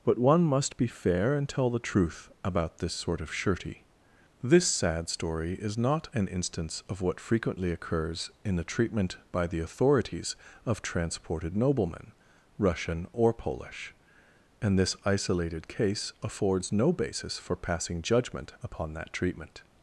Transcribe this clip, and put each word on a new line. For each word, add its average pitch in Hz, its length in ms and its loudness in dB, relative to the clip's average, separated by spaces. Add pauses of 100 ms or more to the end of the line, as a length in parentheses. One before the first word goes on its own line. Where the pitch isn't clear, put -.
But 120 140 4
one 143 260 8
must 143 340 2
be 123 100 2
fair 101 480 2
and 143 120 -2
tell 127 220 0
the 120 180 -2
truth - 440 2 (120)
about 87 360 -2
this 85 140 -4
sort - 280 -4
of 78 100 -8
shirty; - 540 -2 (560)
this 170 260 6
sad 82 420 0
story 82 440 -2
is 104 240 -4
not 135 380 0
an 98 120 2
instance 87 640 -6
of 92 120 -6
what 90 180 0
frequently 107 520 0
occurs 82 600 -4 (120)
in 98 120 0
the 85 80 0
treatment 107 560 -2 (140)
by 87 120 0
the 85 140 -4
authorities 95 760 0 (280)
of 110 160 -2
transported 85 720 -4
noblemen, 117 600 0 (440)
Russian 87 540 0
or 117 220 4
Polish; - 600 -8 (680)
and 98 180 4
this 92 240 2
isolated 87 640 0
case - 460 -2 (100)
affords 95 480 0
no 120 220 4
basis - 440 -4
for - 200 -4
passing 85 440 -4
judgment 113 600 -2
upon 78 320 -8
that 80 180 -10
treatment. - 520 -4 (200)